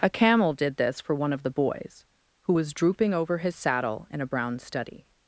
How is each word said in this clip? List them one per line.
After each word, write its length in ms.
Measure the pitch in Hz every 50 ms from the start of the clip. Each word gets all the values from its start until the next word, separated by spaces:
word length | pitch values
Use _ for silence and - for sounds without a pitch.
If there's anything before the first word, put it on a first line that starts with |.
| -
A 60 | 190
camel 440 | - - 233 226 233 226 202 160 143
did 240 | - 147 143 139
this 220 | - 123 120 - -
for 140 | - - 151
one 180 | 139 147 147
of 120 | 143 139 139
the 80 | -
boys, 540 | 147 - 139 131 - - - - - - _ _ _ _ _ _ _ _
who 120 | _ -
was 220 | 180 165 160 147 147
drooping 400 | - 170 170 196 - 220 208 190
over 260 | 165 165 165 175 165
his 180 | 170 180 170
saddle 500 | - - 147 127 123 127 117 110 - - _
in 120 | - 147
a 60 | 135
brown 320 | 127 - 127 120 120 120 123
study. 500 | - - - 135 113 - - - _ _ _ _ _